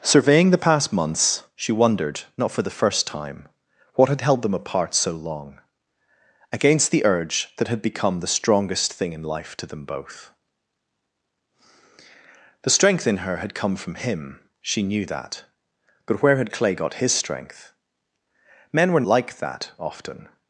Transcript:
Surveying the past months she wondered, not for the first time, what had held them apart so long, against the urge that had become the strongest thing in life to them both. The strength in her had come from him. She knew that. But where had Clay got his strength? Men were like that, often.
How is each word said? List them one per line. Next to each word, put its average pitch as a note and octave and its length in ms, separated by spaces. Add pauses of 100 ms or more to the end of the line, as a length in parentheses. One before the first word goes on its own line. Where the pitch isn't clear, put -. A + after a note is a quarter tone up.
Surveying D3 460
the F3+ 80
past D#3 340
months D#2+ 520 (120)
she - 160
wondered, G#2+ 500 (140)
not D3 160
for - 120
the F#2 80
first - 340
time, D2 420 (460)
what C3 160
had C#3 120
held B2+ 200
them G#2 140
apart F2 400
so - 160
long, D2+ 480 (920)
against D3 380
the - 160
urge F2 520
that A2+ 100
had A2 160
become G2 360
the E2+ 160
strongest G2+ 560
thing F2 220
in D#2+ 80
life D#2 340
to - 120
them D2+ 180
both. C#2 460 (2250)
The - 80
strength F#3+ 340
in G#2 120
her F#2 200
had F#2+ 160
come G2 220
from F2 180
him. D#2 460 (200)
She - 220
knew G2+ 240
that. - 380 (640)
But G2+ 160
where C#3 140
had B2 140
Clay G#2 220
got E2 220
his - 180
strength? - 580 (1000)
Men F3 200
were C3+ 140
like A#2+ 320
that, - 400
often. - 500 (220)